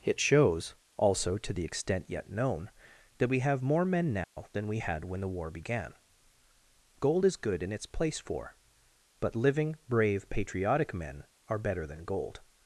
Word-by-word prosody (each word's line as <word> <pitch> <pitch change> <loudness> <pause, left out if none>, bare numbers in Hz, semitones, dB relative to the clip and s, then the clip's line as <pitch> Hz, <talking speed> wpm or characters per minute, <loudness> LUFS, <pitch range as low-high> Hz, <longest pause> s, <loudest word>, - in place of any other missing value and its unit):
It - - +1
shows, 140 - +6 0.2
also, - - +3
to - - -5
the - - -3
extent - - -2
yet - - -7
known, - - -2 0.5
that 125 - +3
we 130 0 +3
have 140 0 +2
more 150 +7 +3
men 170 -6 +2
now 95 -4 -6
than 105 +1 -3
we 105 +1 -2
had 85 -7 -3
when 95 +1 -6
the 95 - -3
war 85 -4 -6
began. 105 +9 -5 1.1
Gold 165 +8 +4
is 190 -3 +6
good 90 - -2
in 90 +4 -4
its 105 - -6
place; 160 -2 -2
for - - -7 0.6
but - - -1
living, 155 +6 +3
brave, 105 -5 +3
patriotic 105 +8 0
men 75 -6 -9 0.2
are 110 -1 -1
better 95 -7 -2
than 80 +3 -13
gold. 95 - -5
110 Hz, 175 wpm, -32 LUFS, 90-140 Hz, 1.1 s, shows